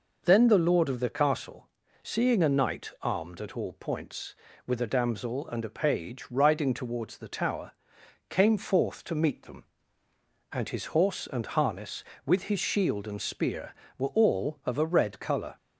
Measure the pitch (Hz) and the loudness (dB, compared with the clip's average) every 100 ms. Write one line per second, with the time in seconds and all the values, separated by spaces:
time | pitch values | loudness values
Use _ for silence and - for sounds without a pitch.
0 | _ _ - 202 240 196 165 175 156 127 | _ _ 4 6 8 6 6 4 2 0
1 | 123 - 147 123 - - _ _ _ _ | -2 2 2 2 -4 -16 _ _ _ _
2 | - - 247 226 156 139 120 87 - - | -6 0 2 4 4 4 2 0 -8 -8
3 | 127 95 82 90 107 120 101 - - 101 | -4 -4 -6 -10 -8 -6 -8 -6 -6 -6
4 | 78 - - - - - - 120 117 131 | -6 -12 -14 -16 -20 -18 -6 -2 0 2
5 | 120 107 120 127 - 117 110 - 151 110 | 0 -2 -4 -6 -6 -6 -6 -2 0 0
6 | 85 131 - 123 147 156 139 123 120 120 | -4 -12 -6 2 2 4 0 -2 -4 -4
7 | 110 - 113 - 170 80 87 _ _ _ | -6 -10 -12 -4 -4 -4 -10 _ _ _
8 | - _ _ - 214 220 - 185 107 - | -20 _ _ 2 4 4 2 2 2 -4
9 | - 151 160 - - - _ _ _ _ | -6 0 0 0 -14 -18 _ _ _ _
10 | _ _ _ _ _ 127 113 110 - 156 | _ _ _ _ _ -6 -4 -6 -2 2
11 | 190 - - 127 107 - 131 92 107 - | 2 0 -6 -6 -2 0 0 -2 -10 -12
12 | - - - 185 - 202 - 208 180 104 | -14 -12 0 0 0 -4 0 0 0 -2
13 | 104 104 - - 151 82 - - - - | -4 -6 -8 -2 -2 -2 -8 -16 -20 -6
14 | 139 220 214 95 117 - - 123 160 170 | -2 2 2 2 -4 -4 -4 -2 2 2
15 | 107 - - 139 78 - _ | 2 -4 -4 -4 -4 -12 _